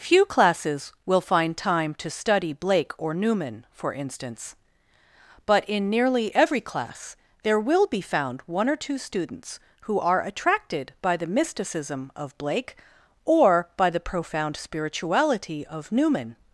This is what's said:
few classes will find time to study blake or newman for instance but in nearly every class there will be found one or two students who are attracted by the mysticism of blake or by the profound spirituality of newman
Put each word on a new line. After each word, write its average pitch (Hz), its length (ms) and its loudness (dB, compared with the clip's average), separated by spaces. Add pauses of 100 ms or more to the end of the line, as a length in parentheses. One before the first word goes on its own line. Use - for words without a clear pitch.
few 370 160 8
classes 170 680 2 (120)
will 185 160 4
find 165 340 2
time 165 440 -2
to 165 100 -8
study 180 440 0
blake 180 440 0
or 156 160 -4
newman 170 580 -2
for - 220 -6
instance 127 600 -10 (920)
but 202 240 4
in 202 220 -2
nearly 240 420 2
every 277 260 4
class - 560 -8 (280)
there 214 160 2
will 320 260 4
be 220 160 -4
found 135 460 -4
one 185 200 0
or 294 80 2
two 285 220 -6
students 151 600 -8 (220)
who 208 180 -2
are 175 280 2
attracted 202 760 -2
by 175 160 0
the 165 80 -4
mysticism 156 920 -4
of 143 220 -10
blake 156 380 -4 (500)
or 208 500 6
by 185 140 2
the 170 100 -2
profound 156 560 -4
spirituality 170 1080 -2
of 160 260 -12
newman 214 460 0 (160)